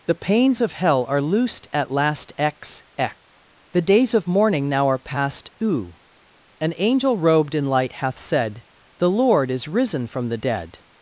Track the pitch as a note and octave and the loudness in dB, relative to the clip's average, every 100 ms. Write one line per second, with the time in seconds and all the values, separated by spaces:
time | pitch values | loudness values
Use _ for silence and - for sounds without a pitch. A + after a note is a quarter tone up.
0 | - E3 - G#3+ C4 B3 A3 - F3+ C3+ | -2 -2 0 2 2 2 -2 0 2 2
1 | A#2+ C#3+ C#3+ G#3 B3 - - D3+ C3+ C#3 | 2 0 0 0 -2 -6 -6 -4 -2 0
2 | D3 D3+ - - D3+ - - - - - | 0 -2 -10 -4 -4 -4 -18 -18 -16 -6
3 | B2 - _ _ _ _ _ F3+ E3 G3+ | -6 -6 _ _ _ _ _ -2 4 4
4 | B3+ A3 F3+ F#3 G#3+ D#3 C#3 C#3 C#3 C3 | 4 0 2 2 2 2 0 0 2 0
5 | - C#3+ C#3 - - _ A3 D3 F2+ F2 | -4 -4 -4 -6 -16 _ -2 -2 -4 -14
6 | _ _ _ _ _ _ D#3 E3+ G3+ C4 | _ _ _ _ _ _ -6 -2 0 2
7 | C4+ A3 D#3+ D#3+ D3 D#3 C#3 C3 C3 - | 0 2 4 4 2 -2 0 0 0 -4
8 | C3+ - - D3 A2+ G#2+ - _ _ _ | -6 -6 -2 -2 -2 -6 -20 _ _ _
9 | F3 G3+ C4 F3 C3 B2+ D3 F#3+ B3+ C#3+ | 0 2 4 2 2 -4 -2 -2 -2 -2
10 | A#2 C3 A#2+ A2+ B2+ G#2 E2 - _ _ | -4 -4 -4 -2 -2 -4 -6 -18 _ _